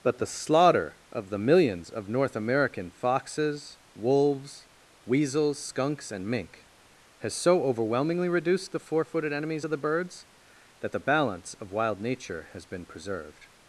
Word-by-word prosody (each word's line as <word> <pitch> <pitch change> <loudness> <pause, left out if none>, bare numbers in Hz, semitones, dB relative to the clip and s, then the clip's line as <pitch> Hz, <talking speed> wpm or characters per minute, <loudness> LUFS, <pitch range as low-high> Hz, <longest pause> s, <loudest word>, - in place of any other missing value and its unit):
But - - +2
the - - -2
slaughter 165 +2 +4
of 110 -5 -8
the 105 - -4
millions 105 - +4
of 105 -3 -9
North 130 +2 0
American 115 -4 0
foxes, 145 - -2 0.2
wolves, 140 +4 +1 0.4
weasels, 145 +3 +1
skunks, 140 0 -4
and 100 -3 -8
mink 110 -7 -6 0.5
has - - -6
so 175 0 +4
overwhelmingly 135 +9 0
reduced 180 +2 +1
the 160 - -4
four 160 0 -1
footed 155 -2 -3
enemies 155 +2 -4
of 160 - -5
the 155 - 0
birds 165 +5 -3 0.5
that - - -6
the - - -3
balance - - 0
of 110 -4 -15
wild 110 -1 -1
Nature 130 +3 -6
has - - -15
been 90 -2 -11
preserved. - - -11
140 Hz, 155 wpm, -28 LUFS, 115-155 Hz, 0.5 s, slaughter